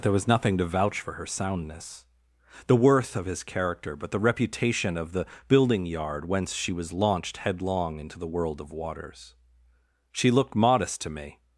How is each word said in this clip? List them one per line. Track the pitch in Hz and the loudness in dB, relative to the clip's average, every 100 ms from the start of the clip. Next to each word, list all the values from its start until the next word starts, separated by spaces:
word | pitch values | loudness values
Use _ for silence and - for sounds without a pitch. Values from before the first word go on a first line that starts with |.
There | 107 | 4
was | 98 113 | 2 4
nothing | 117 110 92 | 4 4 2
to | |
vouch | 87 92 104 - | 2 2 0 0
for | - | -10
her | 78 82 | -12 -10
soundness | - 95 92 78 78 - - _ _ _ _ _ - - | -6 -4 -4 -6 -12 -16 -18 _ _ _ _ _ -18 4
the | 123 | 6
worth | 131 135 120 101 | 8 6 2 -6
of | 90 | -6
his | 87 | -8
character, | - 98 92 85 80 73 | -6 -2 -2 -4 -8 -10
but | - | -6
the | 104 | 0
reputation | 110 117 117 - 120 113 98 85 | 2 2 -2 0 -2 0 -2 -4
of | 82 | -4
the | 90 82 - _ | -4 -6 -10 _
building | 135 127 107 87 | 4 6 2 0
yard | 82 76 73 82 | -4 -4 -6 -2
whence | 95 90 | -2 -2
she | - - | -4 -4
was | 87 80 | -4 -6
launched | 85 107 90 - - | 0 2 2 -4 -6
headlong | 104 87 92 92 82 78 | -6 -4 -2 -2 -2 -6
into | 76 85 | -12 -10
the | 85 | -6
world | 85 82 76 | -2 -2 -4
of | 73 | -10
waters. | 78 80 78 76 - - _ _ _ _ _ _ _ _ | -8 -8 -8 -14 -16 -20 _ _ _ _ _ _ _ _
She | - 127 | 2 4
looked | 123 131 | 4 2
modest | 107 117 127 90 - | 4 4 4 0 -6
to | 85 | -10
me. | 78 73 - _ | -10 -14 -18 _